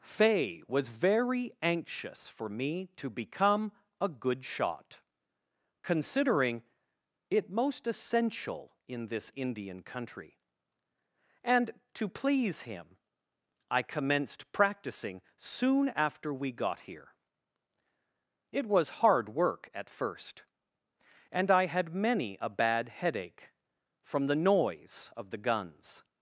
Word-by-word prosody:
Faye 215 -5 +3
was 135 -1 0
very 235 - +2
anxious 170 0 -2
for 110 -1 -8
me 145 - -3
to 135 - -6
become 200 - +2 0.3
a 200 - +2
good 130 -3 -2
shot, - - -4 0.8
considering 155 - +2 0.7
it 210 - +1
most 250 +6 0
essential 230 0 -2
in 120 -2 -7
this 110 -1 -6
Indian 105 -9 -6
country, 125 -2 -11 1.0
and 245 -1 +3
to 215 -3 -3
please 260 - 0
him 100 -9 -12 0.7
I - - +3
commenced 145 -1 -1
practicing 200 - 0 0.2
soon 270 +2 +2
after 150 - -1
we 135 0 -3
got 120 - -3
here. - - -16 1.4
It 280 - -1
was 185 -8 +2
hard - - +6
work - - 0
at - - -9
first, - - -7 0.9
and 185 +2 +3
I 185 0 +7
had 175 -1 -1
many 195 - 0
a - - -3
bad 115 +2 +2
headache 115 - -4 0.5
from 140 -1 -1
the 145 +1 +3
noise 185 +1 +2
of 110 -5 -11
the 110 - -6
guns. 105 -8 -3
160 Hz, 115 wpm, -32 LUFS, -, 1.4 s, I